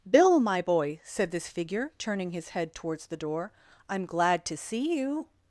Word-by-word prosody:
"Bill, 340 Hz, -, +9 dB
my 195 Hz, -8 st, +3 dB
boy!" 160 Hz, -4 st, +1 dB
said 195 Hz, -5 st, -2 dB
this 170 Hz, -2 st, -4 dB
figure, 200 Hz, -, -4 dB
turning 200 Hz, -5 st, -3 dB
his 170 Hz, -2 st, -8 dB
head 165 Hz, -3 st, -4 dB
towards 160 Hz, -1 st, -7 dB
the 165 Hz, -, -8 dB
door, 160 Hz, +5 st, -4 dB, 0.4 s
"I'm 195 Hz, -1 st, -3 dB
glad 175 Hz, 0 st, +3 dB
to 160 Hz, -, -4 dB
see 270 Hz, -, -1 dB
you. 285 Hz, +3 st, -2 dB
180 Hz, 185 wpm, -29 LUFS, 165-225 Hz, 0.4 s, Bill